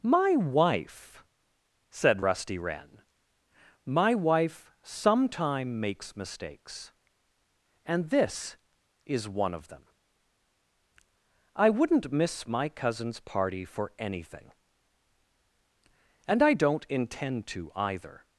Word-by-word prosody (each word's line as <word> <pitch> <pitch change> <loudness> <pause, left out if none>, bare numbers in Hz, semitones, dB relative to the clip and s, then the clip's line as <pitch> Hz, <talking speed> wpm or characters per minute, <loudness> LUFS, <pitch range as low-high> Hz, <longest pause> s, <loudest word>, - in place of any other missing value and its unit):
"My 355 +9 +5
wife" 165 - +1 0.7
said 95 - +3
Rusty 95 0 -1
Wren 90 - -9 0.8
"my 170 - +3
wife 160 -5 +1
sometime 155 - +1
makes 100 -2 -6
mistakes. - - -11 0.9
And 170 0 -2
this 280 - +1 0.5
is 125 -7 -3
one 100 -3 -2
of 80 - -14
them. - - -20 1.7
I 215 +2 +6
wouldn't 285 - +2
miss 165 -1 0
my 120 +6 -2
cousin's 115 -5 -4
party 95 -2 -3
for 105 +2 -7
anything. 95 -7 -9 1.8
And 210 +9 +4
I 300 0 +8
don't 155 - +2
intend 130 -2 -4
to, 85 -5 -9
either." 100 -3 -5
140 Hz, 100 wpm, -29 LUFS, -, 1.8 s, I